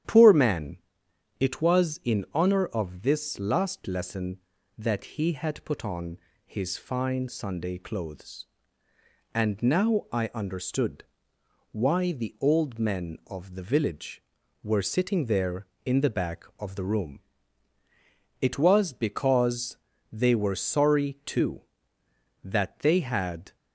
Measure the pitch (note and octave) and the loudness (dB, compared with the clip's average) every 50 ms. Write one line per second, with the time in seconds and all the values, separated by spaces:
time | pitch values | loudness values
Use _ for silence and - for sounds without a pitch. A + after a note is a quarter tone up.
0 | _ - - A3+ A#3 A3 F#3 D3+ C3 A2+ F#2 E2 D2+ C#2 E2+ - _ _ _ _ | _ 6 8 10 12 12 10 8 6 4 2 0 -4 -8 -10 -14 _ _ _ _
1 | _ _ _ _ _ _ _ _ C3+ C3 - - D#3 E3+ F3 F#3 F3+ D#3+ D3 - | _ _ _ _ _ _ _ _ -2 -2 0 0 2 4 4 4 2 0 -4 -6
2 | _ B2+ A2 G#2 F#2 - - D3 F3 F#3+ G3 G3 F#3 - - A2+ G#2 F2+ F2+ F2+ | _ 0 0 0 -2 -2 -2 0 2 2 2 0 0 -2 -2 -4 -4 -4 -6 -4
3 | G2 B2+ D#3 D3+ - - - - G2 G2+ B2 E3 G3 F#3 - _ - F#2+ F2+ F2+ | 0 0 0 0 -2 -10 -8 -6 -2 0 0 0 0 -2 -6 _ -6 -4 -4 -4
4 | F2+ - - G2 F#2 F#2 F#2 F#2+ _ _ _ _ _ _ _ - G#2+ A#2 G#2+ G2 | -4 -4 -6 -4 -4 -4 -6 -8 _ _ _ _ _ _ _ -6 -2 -2 -2 -2
5 | - - - - D#3 E3+ D#3+ - - D#3+ D#3 - _ - D3 - - G#2 F2+ F2 | -4 -12 -6 -2 -2 -2 -2 -2 -4 -6 -6 -6 _ -6 -6 -4 -4 -6 -4 -4
6 | E2+ E2+ E2+ - _ _ _ _ _ _ - G#2 F#2+ F2+ - - - - C3 B2+ | -6 -6 -8 -10 _ _ _ _ _ _ -6 -6 -4 -4 -6 -10 -8 -6 -4 -2
7 | C3 C3 C3 B2+ C3 B2+ - - - G2+ F#2 E2+ E2 F#2 F#2 F2+ _ - A2 G2 | -2 -2 -2 -4 -4 -6 -8 -8 -6 -6 -4 -4 -4 -6 -6 -8 _ -6 -6 -4
8 | F2 D#2 D#2 - - - - - - _ _ _ _ _ _ _ _ _ _ _ | -4 -6 -8 -12 -16 -18 -18 -18 -18 _ _ _ _ _ _ _ _ _ _ _
9 | _ _ _ _ _ _ _ A2+ A2+ G#2+ G2+ G2 A#2+ B2 D3 F3+ G#3+ A3+ A3+ G#3 | _ _ _ _ _ _ _ -2 0 0 0 0 0 2 2 2 2 2 0 0
10 | - - - A#2+ A2+ - - A#2 G2+ F#2+ F#2+ F#2 - - - - B2 F#2+ C#2+ - | -2 -2 -4 -2 -2 -2 -4 -6 -6 -4 -6 -6 -8 -4 -2 -2 -2 -2 -2 -8
11 | - _ _ _ _ _ _ _ _ _ _ _ _ _ - G#2 A#2 C3+ E3 F#3 | -20 _ _ _ _ _ _ _ _ _ _ _ _ _ -4 -2 0 0 2 0
12 | F3+ F3+ D#3+ B2 A#2 G2+ - _ C3 C#3+ D#3 E3 D#3 C3+ A#2 A2+ A2+ A2 G2 F#2 | -2 -2 -2 -4 -6 -6 -4 _ 2 2 2 2 0 -2 -2 -2 -2 0 0 -2
13 | F2+ E2+ - - _ - G2+ F#2 F#2 G2 F2+ F#2 F2+ F#2+ B2 D#3 D3+ G2 D#2 - | -4 -6 -8 -12 _ -12 -10 -10 -10 -10 -12 -12 -4 0 0 0 0 0 -4 -6
14 | - - - - _ _ _ _ _ _ _ _ - G#2 A2 G#2 F#2+ - - F3+ | -14 -16 -16 -18 _ _ _ _ _ _ _ _ -4 0 0 0 0 0 -2 -2
15 | F3+ - G3+ F3+ C3+ A2 G#2+ F#2+ F#2 F2+ F2+ F#2 - _ _ _ _ B2+ B2+ C3+ | -2 0 -2 -2 0 0 0 0 0 -2 -4 -6 -10 _ _ _ _ 0 0 2
16 | C#3+ C3+ G#2+ G2+ F2+ E2+ E2 - - - _ - F#2+ G2 F#2+ F#2+ F#2 F#2+ G#2+ G#2+ | 2 0 0 -2 -4 -4 -6 -8 -12 -20 _ -10 -10 -8 -6 -4 -2 0 0 -2
17 | F2+ D2 C#2 - _ _ _ _ _ _ _ _ _ _ _ _ _ _ _ _ | -2 -4 -10 -18 _ _ _ _ _ _ _ _ _ _ _ _ _ _ _ _
18 | _ _ _ _ _ _ _ _ - B2+ - - D3 F3 G3 G#3+ G3+ E3 C3 _ | _ _ _ _ _ _ _ _ -2 -2 0 4 4 4 4 4 2 -2 -4 _
19 | A#2 G#2 - - - C3+ C3 B2 B2 B2 A#2+ A#2+ - - - _ _ _ _ _ | -4 -4 -4 -2 0 2 2 4 2 0 0 -4 -8 -10 -12 _ _ _ _ _
20 | _ _ - G#2+ B2 B2 B2 A2 G2+ G2+ F#2+ - - - - D3 D3 D3+ D3 D3 | _ _ -4 0 2 2 4 4 2 0 -2 -2 -6 -2 0 2 4 4 4 2
21 | C#3+ C#3 C3+ _ _ - - F#3 D#3+ G#2 - - _ _ _ _ _ _ _ _ | 0 -2 -6 _ _ -4 0 0 0 0 -2 -8 _ _ _ _ _ _ _ _
22 | _ _ _ _ _ _ _ _ - F#2+ G2 G#2 G2 - _ _ - D3 E3+ F#3 | _ _ _ _ _ _ _ _ -10 -2 -2 -2 -2 -2 _ _ 2 2 2 2
23 | C#3+ B2 B2+ G#2 F#2 F2+ E2+ E2+ F#2 - _ _ _ _ | 0 -2 -2 -2 -2 -4 -6 -8 -12 -18 _ _ _ _